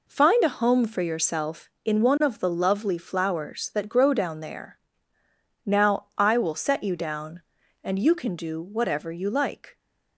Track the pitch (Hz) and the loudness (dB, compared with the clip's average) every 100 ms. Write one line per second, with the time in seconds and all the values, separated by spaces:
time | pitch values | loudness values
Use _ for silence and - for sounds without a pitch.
0 | _ - 294 480 330 - 233 254 226 202 | _ 2 4 6 2 2 2 2 2 -2
1 | 170 160 - 160 156 160 - _ - 214 | -2 -2 -2 -2 -4 -8 -18 _ 0 2
2 | 233 294 294 214 185 170 180 202 214 170 | 4 4 0 0 -2 2 2 2 0 -4
3 | - 185 190 170 147 - - 214 208 247 | -2 -2 0 -2 -6 -10 -6 -6 0 4
4 | 277 220 175 156 156 - 190 - _ _ | 4 2 -2 -6 -10 -10 -14 -20 _ _
5 | _ _ _ _ _ _ - 202 208 202 | _ _ _ _ _ _ -2 2 2 2
6 | _ - 202 240 180 156 - 277 208 175 | _ 0 2 2 0 -2 -2 0 -2 -4
7 | 160 151 156 170 _ _ _ _ 196 190 | -4 -6 -8 -14 _ _ _ _ -6 0
8 | 240 339 - 170 160 160 180 214 226 151 | 2 2 -2 -4 -6 -6 -6 -2 -2 -2
9 | 165 170 196 247 262 - - _ _ _ | -4 -4 -2 -2 -2 -6 -20 _ _ _
10 | _ | _